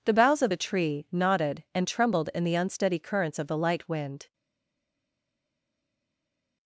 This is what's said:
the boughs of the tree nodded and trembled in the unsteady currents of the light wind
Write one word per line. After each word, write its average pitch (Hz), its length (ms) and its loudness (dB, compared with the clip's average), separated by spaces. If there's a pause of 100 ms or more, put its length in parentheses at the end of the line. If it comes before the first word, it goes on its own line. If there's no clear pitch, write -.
the 220 80 2
boughs 254 280 6
of 226 100 2
the 185 100 0
tree 156 540 -2
nodded 175 520 0 (100)
and 180 140 0
trembled 196 480 0
in 170 80 -2
the 170 100 0
unsteady 180 460 0
currents 185 400 -4
of 151 80 -6
the 156 100 -4
light 170 320 -2
wind 143 380 -6 (2500)